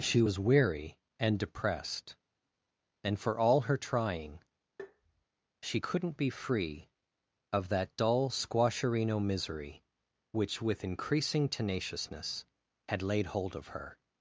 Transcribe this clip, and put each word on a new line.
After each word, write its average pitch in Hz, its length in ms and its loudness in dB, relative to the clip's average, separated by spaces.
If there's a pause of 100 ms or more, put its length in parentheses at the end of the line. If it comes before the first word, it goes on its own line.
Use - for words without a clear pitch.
She 120 220 4
was 101 180 4
weary 98 580 4 (220)
and 110 180 2
depressed. - 800 -4 (880)
And 104 160 0
for 110 180 0
all 120 240 6
her 131 160 0
trying, 85 600 -4 (1200)
she - 160 -2
couldn't 170 400 -2
be 135 140 0
free 82 580 -2 (640)
of 98 160 0
that 95 280 0
dull, 123 340 4
squasherino 113 920 2
misery 80 600 -2 (480)
which 107 300 -2
with 110 220 0
increasing 143 680 0
tenaciousness - 1000 -4 (420)
had 95 160 -2
laid 101 240 0
hold 95 300 -4
of - 120 -12
her. - 300 -12 (220)